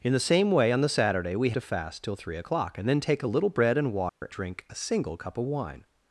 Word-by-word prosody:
In 125 Hz, +1 st, +1 dB
the 130 Hz, -, +4 dB
same 180 Hz, -, +4 dB
way 120 Hz, -11 st, +5 dB
on 125 Hz, +2 st, +3 dB
the 150 Hz, -, +3 dB
Saturday 95 Hz, -9 st, +1 dB
we 125 Hz, +3 st, +2 dB
to 130 Hz, -, -1 dB
fast 90 Hz, -8 st, -6 dB
till 105 Hz, -3 st, -5 dB
three 85 Hz, -4 st, -9 dB
o'clock, 85 Hz, -, -3 dB
and 100 Hz, +6 st, -4 dB
then 140 Hz, +2 st, +4 dB
take 145 Hz, 0 st, 0 dB
a -, -, -2 dB
little 205 Hz, -, +2 dB
bread 120 Hz, -7 st, +3 dB
and 145 Hz, -4 st, +1 dB
water 95 Hz, -3 st, -5 dB
drink 90 Hz, -2 st, -8 dB
a -, -, -17 dB
single 80 Hz, +1 st, -2 dB
cup -, -, -11 dB
of 120 Hz, -, -1 dB
wine. 140 Hz, -2 st, -5 dB
120 Hz, 265 wpm, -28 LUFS, 95-140 Hz, -, way